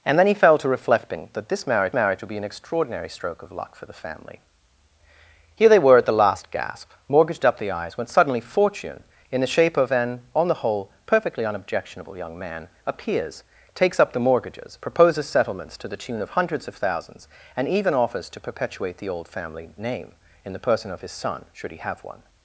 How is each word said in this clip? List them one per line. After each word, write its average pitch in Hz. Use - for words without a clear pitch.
And 143
then 185
he 202
fell 175
to 139
reflecting 110
that 107
this 196
marriage 104
marriage 101
would 101
be 107
an 101
extraordinary 104
stroke -
of 95
luck -
for -
the -
family. -
Here 220
they 214
were 131
at 117
the 120
last 104
gasp, -
mortgaged 156
up 123
the 104
eyes, 85
when 120
suddenly 143
fortune, 196
in 131
the 131
shape 165
of 131
an, 123
on 170
the 165
whole, 104
perfectly 220
unobjectionable 98
young 85
man, 82
appears, 120
takes 185
up 151
the 123
mortgages, -
proposes 156
settlements 98
to 113
the 98
tune 113
of 98
hundreds 165
of -
thousands, -
and 131
even 190
offers 117
to -
perpetuate 104
the 101
old 87
family 82
name 107
in 98
the 95
person 110
of 87
his 92
son, -
should -
he 82
have 95
one. -